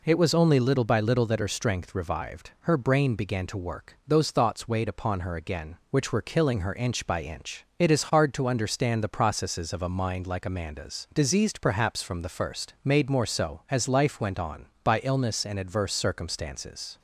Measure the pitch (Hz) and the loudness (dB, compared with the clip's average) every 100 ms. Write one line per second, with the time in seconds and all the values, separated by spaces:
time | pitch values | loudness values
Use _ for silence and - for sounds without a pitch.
0 | - 165 160 160 170 139 120 135 113 113 | 2 4 6 6 6 6 6 2 4 2
1 | 110 123 113 110 104 - 120 92 - 95 | 4 2 2 2 0 0 0 0 -4 -6
2 | 85 80 - - - _ - 160 120 135 | -2 -4 -4 -12 -18 _ 0 2 4 4
3 | 139 107 101 98 90 101 87 80 - - | 2 0 -2 -2 -4 -6 -6 -8 -14 -20
4 | - 151 147 - 113 - - 113 110 - | 2 2 4 2 2 0 -4 -2 -2 -2
5 | 113 92 90 85 78 90 78 87 _ 135 | -2 -2 -2 -6 -6 -6 -8 -16 _ -2
6 | - 113 - - 135 113 92 - 123 - | 0 -4 0 0 2 0 -2 -2 -2 -2
7 | - 85 73 80 - - _ _ 175 151 | -2 -4 -4 -10 -12 -14 _ _ 4 4
8 | - 156 151 131 127 123 107 - 123 113 | 4 4 4 0 -2 0 -2 0 0 0
9 | 104 - 113 - 95 - 82 87 87 92 | -2 2 0 2 -6 -6 -6 -4 -2 -2
10 | 92 92 92 90 92 92 80 76 - - | -2 -4 -4 -6 -4 -6 -6 -10 -12 -14
11 | - - 135 196 214 - - 101 110 - | -4 0 2 2 0 0 -2 0 -2 -2
12 | - 90 85 - 92 - - _ 135 147 | -6 -6 -6 -6 -6 -6 -12 _ 2 2
13 | 135 135 107 - 85 76 _ 131 - 131 | 2 0 0 -2 -4 -6 _ -2 2 2
14 | 147 - 107 92 80 - - _ - 113 | 2 0 -4 -4 -6 -8 -16 _ 0 2
15 | 131 135 123 - 104 101 92 104 95 - | 2 0 0 -2 -4 -6 -2 -2 -2 0
16 | 98 - 85 - 76 65 - - - - | -2 -2 -8 -6 -8 -8 -14 -14 -14 -14